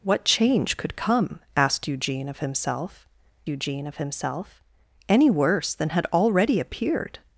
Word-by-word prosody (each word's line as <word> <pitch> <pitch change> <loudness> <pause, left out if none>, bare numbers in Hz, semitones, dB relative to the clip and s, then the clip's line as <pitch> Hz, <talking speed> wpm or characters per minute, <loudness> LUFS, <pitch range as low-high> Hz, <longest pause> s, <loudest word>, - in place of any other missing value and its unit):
"What 200 +1 0
change 230 0 +4
could - - -7
come," 230 -5 0 0.2
asked 140 0 +2
Eugene 135 -1 -3
of 140 -1 -10
himself 135 -2 -5 0.4
Eugene 140 -1 -5
of 145 - -11
himself, 145 -2 -6 0.5
"any 270 +9 +7
worse 145 - +2
than 155 - -3
had 170 +1 0
already 200 +6 +3
appeared?" - - -4
155 Hz, 140 wpm, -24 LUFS, 140-205 Hz, 0.5 s, any